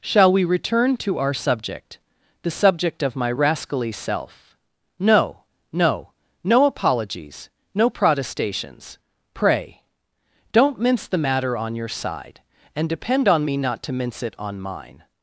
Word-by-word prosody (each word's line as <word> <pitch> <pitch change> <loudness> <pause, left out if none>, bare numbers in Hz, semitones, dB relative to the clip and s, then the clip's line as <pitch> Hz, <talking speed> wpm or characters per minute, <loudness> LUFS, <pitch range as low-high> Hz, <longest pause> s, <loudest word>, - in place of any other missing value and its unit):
Shall 195 -4 +6
we 190 0 +4
return 230 +9 +2
to 200 -4 -3
our 140 +1 0
subject, 120 - -4 0.4
the 170 - -2
subject 170 -3 +2
of 135 -3 -1
my 120 -2 -1
rascally 140 -3 0
self? 105 - -7 0.4
No! 215 +4 +4 0.3
no! - - +1 0.3
No 235 +9 +5
apologies, 100 - -2 0.3
no 225 +4 +4
protestations, 135 - -2 0.4
pray. - - 0 0.7
Don't 270 +5 +5
mince 245 -1 +1
the 185 - 0
matter 130 -5 0
on 115 +1 -4
your 115 0 -6
side, - - -7 0.4
and 160 +1 -1
depend 245 - 0
on 165 -6 +5
me 140 -2 -1
not 130 -4 -2
to 135 - -5
mince 125 -1 -5
it 115 - -5
on 100 -1 -7
mine. 95 -10 -11
145 Hz, 140 wpm, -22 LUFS, 120-195 Hz, 0.7 s, Shall